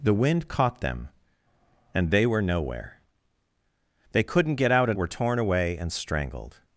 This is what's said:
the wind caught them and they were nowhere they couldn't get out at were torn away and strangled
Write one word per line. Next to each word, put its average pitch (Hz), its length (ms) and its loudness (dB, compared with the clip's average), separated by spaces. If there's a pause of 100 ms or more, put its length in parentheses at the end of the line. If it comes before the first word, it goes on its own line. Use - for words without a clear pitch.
the 104 120 4
wind 151 320 0
caught - 340 0
them 62 280 -6 (840)
and 90 160 0
they 101 160 4
were 113 160 0
nowhere 78 600 -4 (1120)
they 113 100 2
couldn't 156 320 0
get 127 160 2
out 127 180 4
at 104 80 0
were 90 120 0
torn 120 320 -2
away 90 360 0
and 82 160 -6
strangled 64 680 -6 (160)